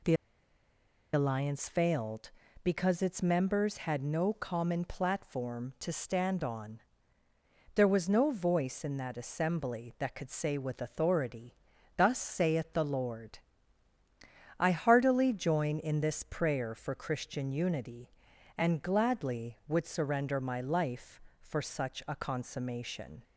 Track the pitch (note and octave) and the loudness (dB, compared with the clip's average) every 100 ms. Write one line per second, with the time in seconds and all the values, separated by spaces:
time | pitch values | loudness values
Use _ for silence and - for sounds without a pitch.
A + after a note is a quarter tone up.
0 | - D#3+ _ _ _ _ _ _ _ _ | 2 0 _ _ _ _ _ _ _ _
1 | _ D3 C#3 C3 C#3+ C#3+ - - E3+ D3+ | _ 2 2 2 -2 -4 -4 0 2 2
2 | A2 A2 - - _ - - C3+ F#3 F3 | -2 -8 -12 -20 _ -4 -4 2 2 2
3 | F#3 - F3 F3 F#3+ G3+ G#3 - - D3 | 0 0 2 2 2 2 0 -2 -4 -2
4 | C#3+ D#3 F#3+ G#3+ - F3 E3+ F3 F3 - | 0 0 0 -2 -4 0 0 0 -2 -2
5 | F#3 G3 - C3+ A#2+ A#2 B2 - - D#3+ | -2 -2 -4 -6 -4 -6 -8 -8 -8 -8
6 | - F#3 F#3 F#3 C#3+ A2+ G#2+ A2 _ _ | -2 -2 0 0 -2 -4 -10 -14 _ _
7 | _ _ _ _ _ _ - - G3+ G3 | _ _ _ _ _ _ -4 4 6 6
8 | E3+ G#3 D4 A3+ F3 F3 C3 - D3 C#3 | 4 4 4 2 2 2 2 -4 -6 -4
9 | B2+ A#2+ - - D#3+ E3+ C3 A2+ A#2+ - | -4 -8 -10 -2 0 0 -2 -6 -10 -8
10 | C3+ - C#3+ - D#3 C#3+ C3 - B2 - | -8 -6 -10 -4 -2 -2 -4 -6 -8 0
11 | D#3+ F3 B2+ A2+ A#2+ _ _ _ _ - | 2 2 0 -6 -16 _ _ _ _ 4
12 | G3 B3+ - - E3 D#3+ D#3 E3+ D3 C3+ | 4 4 -8 0 2 2 0 -2 0 0
13 | B2 A2+ A2 - _ _ _ _ _ _ | -2 -6 -12 -18 _ _ _ _ _ _
14 | _ _ - - - - F#3 E3+ - A#3+ | _ _ -20 -20 -20 0 0 2 6 8
15 | C4 B3+ C4 G#3 E3+ D#3 D3+ D3+ D#3+ D3+ | 8 4 2 2 2 2 2 -2 0 0
16 | D3+ - - - E3 C#3 A2+ A2+ - C3+ | 0 -2 -12 0 0 2 -2 -6 -6 -6
17 | - D3 - D3 C3+ C#3 F3+ D#3 A#2 A#2+ | -4 -4 -4 -6 -4 0 0 -2 -4 -12
18 | B2 - - - - - E3+ D#3+ F#3 G3 | -16 -20 -20 -20 -16 -2 0 2 2 2
19 | A#3+ B3+ C3+ A#2+ A#2 - - E3 - - | 2 0 -2 -4 -6 -12 -2 -2 0 -4
20 | C#3+ C#3+ C#3 C#3 C3 B2 B2+ E3+ D3 B2 | -2 -2 -2 -2 -2 -4 -2 0 0 -4
21 | - - - _ - D#3 - - C3 - | -12 -20 -20 _ -6 -4 -4 -6 -6 -6
22 | - D3 - B2+ A#2+ C3+ B2+ A#2+ A#2 - | -8 -6 -4 -4 -6 -6 -6 -6 -8 -10
23 | C2+ D#2 - | -12 -16 -18